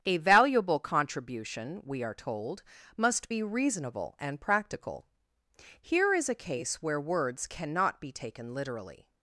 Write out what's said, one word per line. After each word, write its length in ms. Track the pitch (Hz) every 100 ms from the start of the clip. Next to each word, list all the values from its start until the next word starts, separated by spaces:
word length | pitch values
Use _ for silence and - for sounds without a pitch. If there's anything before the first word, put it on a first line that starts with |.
A 120 | - 180
valuable 600 | 165 202 277 254 185 147
contribution, 1000 | - 156 147 143 127 120 107 - 117 196
we 160 | 135 135
are 140 | 113
told, 480 | 104 - 107 113 190 - - - -
must 320 | 233 233 -
be 160 | 226
reasonable 720 | 214 226 277 196 131 110 82 -
and 200 | 143 143
practical. 680 | - 208 208 - - 69 _ _ _ _ _ - - -
Here 340 | - 339 403
is 140 | 370 277
a 80 | 233
case 440 | 180 123 - -
where 200 | 160 147
words 480 | 147 180 131 127 -
cannot 520 | - 156 165 190 -
be 120 | 143
taken 420 | - 120 - 117
literally. 540 | 127 135 117 92 71 _ _